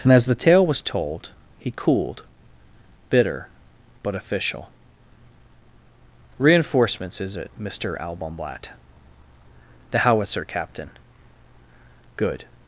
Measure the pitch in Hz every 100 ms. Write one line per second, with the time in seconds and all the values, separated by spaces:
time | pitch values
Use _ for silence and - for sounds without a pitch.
0 | 131 127 123 120 165 180 175 - - 95
1 | 76 80 - - - - 127 - - 123
2 | 71 - - - - - - - - -
3 | _ 127 98 65 - - - - - -
4 | 104 95 - 98 - - - - - _
5 | _ - - _ - - _ - _ _
6 | - _ - - 143 170 156 131 113 -
7 | 92 - 95 95 - - 104 - 101 85
8 | 85 85 80 82 78 64 - - _ -
9 | - - - - - - - - - 113
10 | 127 110 98 - 82 - 80 - 78 -
11 | - - - _ - - - - - -
12 | - - 98 65 - -